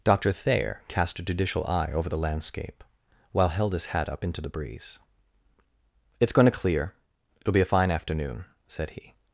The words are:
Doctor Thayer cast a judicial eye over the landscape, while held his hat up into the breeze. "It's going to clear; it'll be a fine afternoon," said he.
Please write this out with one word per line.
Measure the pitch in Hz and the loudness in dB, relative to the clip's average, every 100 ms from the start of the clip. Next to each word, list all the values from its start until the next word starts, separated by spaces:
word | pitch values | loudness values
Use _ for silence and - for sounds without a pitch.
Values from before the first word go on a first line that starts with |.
Doctor | - 101 101 | 6 4 4
Thayer | 92 - 123 - - - | 0 0 0 0 -8 -6
cast | - 85 - | -2 -2 -2
a | |
judicial | 87 90 92 85 76 | -4 -2 0 -2 0
eye | 87 78 | -2 0
over | 78 82 | -2 -2
the | 80 | -2
landscape, | 80 78 - - - - - _ _ _ _ | -2 -2 -4 -8 -10 -14 -20 _ _ _ _
while | 98 90 | 0 2
held | 85 107 | 2 0
his | 87 - | 0 -2
hat | 85 76 | -2 -4
up | 73 | -4
into | 87 82 | -4 -4
the | 76 | -8
breeze. | 78 67 - - - _ _ _ _ _ _ _ _ _ _ _ _ | -8 -8 -10 -14 -18 _ _ _ _ _ _ _ _ _ _ _ _
"It's | 120 | 2
going | - | 6
to | 123 | 6
clear; | - 95 78 80 _ _ _ _ _ | 4 -2 0 -4 _ _ _ _ _
it'll | - | 2
be | 95 | 2
a | |
fine | 90 95 92 | 4 4 4
afternoon," | 80 - 78 71 57 - _ _ | 0 -2 -4 -4 -8 -14 _ _
said | - 78 | -8 -8
he. | - - _ _ | -10 -20 _ _